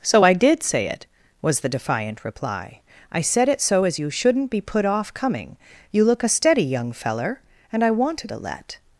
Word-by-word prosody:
"So 215 -4 +6
I 180 0 +9
did 285 - +4
say - - 0
it," - - -8 0.4
was 155 -4 +1
the 135 -2 -3
defiant 110 -4 -4
reply. - - -8 0.3
"I 165 - -1
said 245 - +3
it 280 -1 +1
so 190 -7 +3
as 170 -4 -1
you 150 -1 -4
shouldn't 255 - +1
be 215 -3 -2
put 210 +1 -2
off 205 +1 -1
coming. 265 -1 -4 0.3
You 215 +1 +4
look 240 +2 +3
a 235 - +1
steady 320 +9 +4
young 125 -3 -4
feller, 120 - -5 0.3
and 225 +1 +1
I 230 - +4
wanted 260 +9 -1
a - - -8
let. - - -11
215 Hz, 205 wpm, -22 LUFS, 150-250 Hz, 0.4 s, I